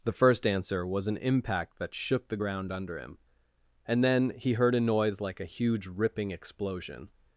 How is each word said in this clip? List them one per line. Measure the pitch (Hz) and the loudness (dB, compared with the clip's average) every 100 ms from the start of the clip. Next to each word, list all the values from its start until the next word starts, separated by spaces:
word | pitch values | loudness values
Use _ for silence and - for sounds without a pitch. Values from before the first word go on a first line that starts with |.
The | - | -4
first | - 127 120 110 | 4 6 6 2
answer | 98 95 95 | 0 0 -2
was | 90 98 98 | 0 -2 -2
an | 107 | -2
impact | 131 131 117 92 - _ | 2 0 2 -2 -4 _
that | 87 | -8
shook | - - 127 - | -6 -2 -2 -2
the | |
ground | 104 101 98 95 | -4 -2 -4 -6
under | 95 92 80 | -6 -8 -10
him, | 62 - _ _ _ _ _ _ | -12 -18 _ _ _ _ _ _
and | - 120 | -2 2
then | 127 127 127 123 | 4 4 2 -2
he | 131 | -2
heard | 117 123 | 2 4
a | 123 | 4
noise | 117 107 107 98 | 4 4 2 -2
like | 98 90 | -6 -6
a | |
huge | 92 - 120 113 92 | -10 -2 0 0 -4
ripping | 90 110 - 101 | -2 -2 0 -6
explosion. | 87 - - 98 92 - 64 65 _ _ | -6 -12 -6 -6 -6 -8 -12 -14 _ _